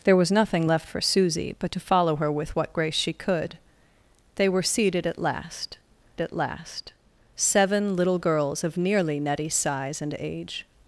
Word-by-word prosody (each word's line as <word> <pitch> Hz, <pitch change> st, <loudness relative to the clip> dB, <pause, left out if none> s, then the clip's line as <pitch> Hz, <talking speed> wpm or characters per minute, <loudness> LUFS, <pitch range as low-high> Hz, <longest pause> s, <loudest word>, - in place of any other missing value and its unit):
There 195 Hz, -, +7 dB
was 180 Hz, 0 st, +4 dB
nothing 195 Hz, -6 st, +3 dB
left 160 Hz, 0 st, +1 dB
for -, -, -7 dB
Susie 185 Hz, -4 st, +2 dB
but 180 Hz, -, -4 dB
to 185 Hz, -, -5 dB
follow 175 Hz, -3 st, +3 dB
her 150 Hz, -1 st, -1 dB
with 150 Hz, +2 st, -5 dB
what 160 Hz, -, -2 dB
grace 160 Hz, -2 st, -1 dB
she 165 Hz, -, +1 dB
could. 180 Hz, 0 st, -3 dB, 0.8 s
They 195 Hz, -1 st, +4 dB
were 185 Hz, 0 st, +2 dB
seated 185 Hz, -4 st, +2 dB
at 170 Hz, -, -3 dB
last -, -, -5 dB, 0.4 s
at -, -, -4 dB
last. -, -, -6 dB, 0.4 s
Seven 205 Hz, -1 st, +3 dB
little 180 Hz, 0 st, +2 dB
girls 155 Hz, -3 st, 0 dB
of 170 Hz, 0 st, -3 dB
nearly 175 Hz, -5 st, +1 dB
Nettie's 150 Hz, +2 st, -2 dB
size 140 Hz, +1 st, -1 dB
and 150 Hz, -1 st, -5 dB
age. 80 Hz, +2 st, -8 dB
170 Hz, 170 wpm, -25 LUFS, 150-185 Hz, 0.8 s, There